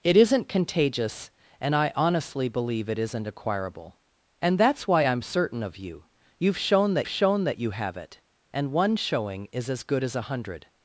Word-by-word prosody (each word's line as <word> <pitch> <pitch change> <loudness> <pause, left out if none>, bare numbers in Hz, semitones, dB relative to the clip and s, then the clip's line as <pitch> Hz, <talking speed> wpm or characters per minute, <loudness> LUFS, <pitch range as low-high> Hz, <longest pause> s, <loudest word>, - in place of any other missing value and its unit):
It 175 +3 +5
isn't 235 +3 +7
contagious, 145 - 0 0.3
and 140 +3 0
I 150 0 +2
honestly 150 -4 0
believe 115 -2 -3
it 110 - -2
isn't 110 -1 -4
acquirable. 100 -3 -6 0.4
And 175 +2 +3
that's 245 +6 +4
why 165 -6 +5
I'm 125 -2 +2
certain 155 -4 -2
of 100 -5 -7
you. 95 -4 -13 0.3
You've 190 +1 +2
shown 200 -1 +3
that - - 0
shown 195 -1 +2
that - - -1
you 115 -2 -3
have 100 -3 -5
it, - - -14 0.3
and 140 0 -3
one 195 +7 +3
showing 100 - -3
is 125 +1 -5
as 130 -3 -4
good 135 -2 -1
as 130 0 -3
a 125 - -2
hundred." 115 -7 -8
135 Hz, 190 wpm, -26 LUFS, 110-180 Hz, 0.4 s, isn't